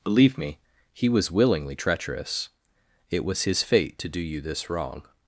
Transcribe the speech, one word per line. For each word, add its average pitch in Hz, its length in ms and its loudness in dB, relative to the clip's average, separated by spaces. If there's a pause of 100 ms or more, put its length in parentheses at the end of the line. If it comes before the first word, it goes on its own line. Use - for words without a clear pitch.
Believe 131 340 6
me, 73 220 -8 (340)
he 123 160 0
was 107 220 2
willingly 82 440 2
treacherous; - 760 -4 (600)
it 87 140 -2
was 92 200 -4
his 95 180 0
fate - 380 2
to - 100 -8
do 87 120 -6
you 78 200 -6
this 76 280 -8
wrong." 71 340 -6 (240)